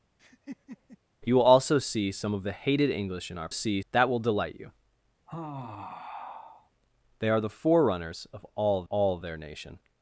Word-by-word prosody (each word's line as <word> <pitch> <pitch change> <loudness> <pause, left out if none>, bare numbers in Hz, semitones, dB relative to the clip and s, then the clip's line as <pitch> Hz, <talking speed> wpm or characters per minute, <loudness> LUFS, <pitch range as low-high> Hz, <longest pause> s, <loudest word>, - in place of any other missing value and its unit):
You 120 +2 +2
will 125 - +6
also 130 +3 +7
see 105 -6 -3
some 105 +1 -5
of 100 -2 -5
the 100 - -4
hated 140 +3 +1
English 90 -4 -6
in 90 - -12
our 80 +1 -9
see. 100 -3 -3
That 125 +1 +4
will 120 -2 -1
delight 110 -3 -2
you. - - -17 2.5
They 110 - 0
are 110 0 +3
the 110 0 -5
forerunners 105 - +1
of - - -17
all 100 -3 0
all 100 -3 0
their 85 -2 -10
nation." 75 -1 -15
105 Hz, 150 wpm, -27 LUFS, 95-125 Hz, 2.5 s, also